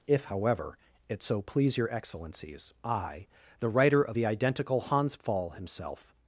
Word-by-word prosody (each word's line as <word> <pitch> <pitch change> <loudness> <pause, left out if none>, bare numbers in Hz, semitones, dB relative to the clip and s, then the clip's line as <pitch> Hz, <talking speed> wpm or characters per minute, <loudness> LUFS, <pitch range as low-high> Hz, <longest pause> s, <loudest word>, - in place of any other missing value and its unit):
If, 145 -1 +3
however, 105 +4 -1 0.3
it - - -6
so 105 - +3
please 140 +4 +2
your 120 -1 0
Excellencies, 80 -9 -7
I, - - -4 0.3
the 115 - 0
writer 145 +4 +6
of 115 -2 -7
the 115 0 +1
identical 130 +4 +1
Hans 145 +2 +1
Pfaall 90 -4 -3
himself. 90 0 -5
115 Hz, 155 wpm, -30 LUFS, 100-140 Hz, 0.3 s, writer